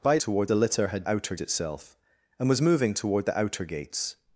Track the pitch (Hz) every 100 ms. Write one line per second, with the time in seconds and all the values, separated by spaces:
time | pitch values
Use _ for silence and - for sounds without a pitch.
0 | 139 151 113 101 101 107 113 - 98 101
1 | 90 107 - 87 85 - 82 73 - _
2 | _ _ _ _ 131 127 160 165 117 104
3 | 104 101 101 98 104 - 87 78 69 -
4 | - - _